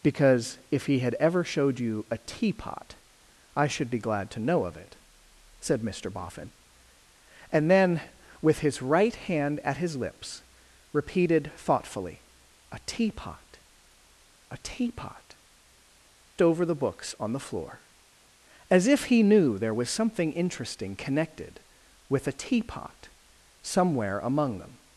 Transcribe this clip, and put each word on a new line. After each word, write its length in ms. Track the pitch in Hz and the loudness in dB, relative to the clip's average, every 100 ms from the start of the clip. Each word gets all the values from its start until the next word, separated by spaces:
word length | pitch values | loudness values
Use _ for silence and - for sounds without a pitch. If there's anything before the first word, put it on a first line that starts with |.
'Because 560 | 151 135 139 127 117 - - | 2 4 6 6 2 -12 -4
if 160 | 139 | -2
he 140 | - 135 | 2 0
had 160 | 123 117 | 0 2
ever 240 | 151 180 | 2 2
showed 360 | 170 - 139 123 | 0 0 0 0
you 260 | 120 107 - | -2 -4 -4
a 80 | 113 | -8
teapot, 800 | - - 220 - - - - - _ _ _ _ _ | -8 -2 -2 -2 -10 -12 -16 -20 _ _ _ _ _
I 120 | - 147 | -2 0
should 220 | - 127 | 0 -4
be 100 | 120 | -2
glad 320 | 113 104 98 | -2 -2 -4
to 80 | 120 | -4
know 260 | 117 170 | 0 0
of 100 | 90 | -2
it,' 220 | 78 92 - - _ _ - - - | -8 -18 -20 -20 _ _ -20 -20 -14
said 240 | - 131 | -4 -2
Mister 260 | 110 - 98 | -2 -6 -10
Boffin. 420 | 98 87 - - _ _ _ _ _ _ _ _ - - | -10 -12 -12 -16 _ _ _ _ _ _ _ _ -20 -2
And 180 | 160 156 | 0 4
then, 320 | 190 185 165 - - - - | 6 6 2 -4 -20 -20 0
with 180 | 156 147 | 2 4
his 220 | 151 - | 0 -2
right 340 | 127 160 220 | 0 2 2
hand 440 | - - 160 143 147 | 0 -4 -2 -2 -4
at 180 | - 139 | -4 -4
his 180 | 175 | -4
lips, 480 | 143 98 - - - - _ _ - _ | -4 -8 -8 -16 -16 -20 _ _ -20 _
repeated 600 | 147 - 185 175 160 147 | -4 0 0 4 4 2
thoughtfully, 680 | - - 131 - 104 90 73 - _ _ _ _ | -8 0 0 0 -8 -10 -12 -20 _ _ _ _
'a 80 | - | -14
Teapot, 760 | - - 220 - - - _ - _ _ _ _ _ _ _ _ _ | -10 -4 -4 -4 -14 -16 _ -20 _ _ _ _ _ _ _ _ _
a 80 | - | -14
Teapot', 720 | - - 240 - - - _ - _ _ _ _ _ _ _ _ _ - | -14 -6 -6 -6 -14 -16 _ -20 _ _ _ _ _ _ _ _ _ 2
over 240 | 170 165 | 2 4
the 100 | 165 | 0
books 400 | 143 123 - - - | 0 -2 -4 -14 -6
on 140 | 110 | -6
the 60 | 131 | -6
floor, 420 | - 104 71 - - _ _ _ _ _ _ - - | -6 -8 -8 -14 -20 _ _ _ _ _ _ -20 2
as 180 | 185 202 | 4 6
if 180 | 277 | 2
he 180 | - 233 | 6 6
knew 340 | 202 214 147 98 | 8 8 6 2
there 160 | 110 | 0
was 160 | 110 120 | 0 -2
something 420 | - 220 214 160 | 0 -2 0 -2
interesting 640 | 165 180 - 120 - 98 | 0 -4 -4 -10 -8 -10
connected 680 | 98 - 139 160 - 80 - _ _ _ _ _ | -8 -2 -2 -2 -6 -16 -16 _ _ _ _ _
with 180 | 135 - | -2 -2
a 60 | |
teapot, 760 | - - 240 - - - - - _ _ _ _ _ | -6 0 0 0 -12 -14 -18 -20 _ _ _ _ _
somewhere 580 | - 190 180 135 101 98 | -4 2 2 2 0 -2
among 400 | 113 143 143 95 | -2 0 0 -4
them. 180 | - 127 _ | -12 -20 _